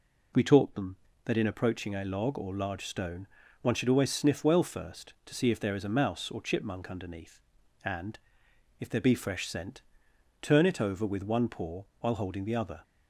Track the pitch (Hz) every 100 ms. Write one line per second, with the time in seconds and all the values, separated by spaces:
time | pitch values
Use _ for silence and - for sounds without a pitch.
0 | _ _ _ 131 117 143 117 - 95 95
1 | _ _ - 113 110 - 120 107 107 98
2 | 95 95 120 143 95 98 98 95 - -
3 | 90 87 101 - - _ 127 110 120 131
4 | 131 - 143 135 151 175 156 - 82 -
5 | - _ - - 123 107 107 98 101 120
6 | 123 87 - 113 - 170 107 92 90 92
7 | 90 85 87 - _ _ _ _ 98 90
8 | 98 - _ _ _ _ _ _ - 117
9 | 131 120 - 90 - 87 92 - _ _
10 | _ _ _ _ - 147 185 - 104 92
11 | 107 98 98 117 117 - 82 87 - _
12 | 117 113 95 95 98 117 95 78 _ _